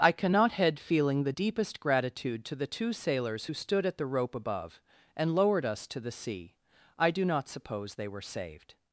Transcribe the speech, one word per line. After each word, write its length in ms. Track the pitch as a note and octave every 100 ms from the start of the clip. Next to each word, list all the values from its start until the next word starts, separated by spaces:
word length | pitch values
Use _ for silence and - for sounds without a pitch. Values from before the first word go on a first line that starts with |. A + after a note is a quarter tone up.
I 80 | E3+
cannot 420 | - F#3+ G3 A3+
head 260 | - E3+ D3+
feeling 460 | - E3 C#3+ C#3
the 60 | C#3
deepest 520 | C#3+ G#3 A3+ G#3 -
gratitude 640 | D3+ C3 B2+ - C3 A#2
to 100 | -
the 120 | C3+
two 280 | C#3 - A#3
sailors 540 | A3 - C3+ A#2 A2
who 100 | -
stood 320 | D3 - G3 F#3
at 100 | -
the 100 | C#3
rope 260 | C3 B2
above 480 | A#2+ A2 G2 E2 - _ _ _ -
and 200 | D#3+ E3
lowered 280 | G3+ G3
us 220 | B2+ G#2 -
to 140 | C3+
the 100 | A#2
sea: 460 | - - G2 E2+ _ _ _ _ -
I 140 | E3+
do 120 | F3
not 240 | F#3 D3+ -
suppose 460 | C3+ - G#2+ G2+
they 140 | - G#2
were 120 | G2+
saved. 540 | - A2 F2 D2+ - - _